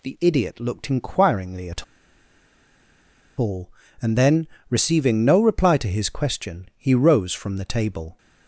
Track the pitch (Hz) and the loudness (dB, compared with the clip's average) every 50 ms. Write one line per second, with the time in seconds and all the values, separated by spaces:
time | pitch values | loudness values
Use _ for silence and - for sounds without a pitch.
0 | - 135 - _ 170 175 147 143 101 82 - - 120 120 117 - - - 135 127 | -12 -12 -8 _ 0 2 2 2 -2 -2 -6 -6 -6 -6 -6 -6 -4 -4 -4 -4
1 | - - - - 196 180 120 95 92 90 92 92 92 87 85 - - _ _ _ | -4 -2 2 2 2 4 2 -2 -4 -8 -10 -10 -10 -10 -10 -10 -12 _ _ _
2 | _ _ _ _ _ _ _ _ _ _ _ _ _ _ _ _ _ _ _ _ | _ _ _ _ _ _ _ _ _ _ _ _ _ _ _ _ _ _ _ _
3 | _ _ _ _ _ _ _ - 123 104 95 92 90 - _ _ _ _ _ - | _ _ _ _ _ _ _ -4 -4 -4 -4 -8 -12 -14 _ _ _ _ _ -4
4 | - 113 110 120 127 143 156 165 160 - - - _ _ 120 113 - - 165 160 | -2 0 2 4 4 4 4 2 0 -6 -16 -20 _ _ -2 -2 0 0 0 2
5 | 131 131 110 110 113 131 160 202 226 226 208 - 185 180 165 135 - 101 90 107 | 2 2 2 4 4 4 4 4 4 2 2 2 2 2 2 2 0 -2 -2 -2
6 | 104 - - - 151 127 - - - 98 85 90 92 - _ _ _ 135 127 123 | -4 -6 -4 -4 -4 -4 -4 -6 -10 -12 -12 -12 -16 -18 _ _ _ 2 2 4
7 | 131 160 156 110 90 92 - - - 101 98 92 92 - - 120 110 107 98 85 | 4 4 4 4 0 -4 -8 -8 -6 -6 -6 -6 -6 -4 -4 -2 -2 -2 -4 -8
8 | 82 80 - _ _ _ _ _ _ | -12 -12 -14 _ _ _ _ _ _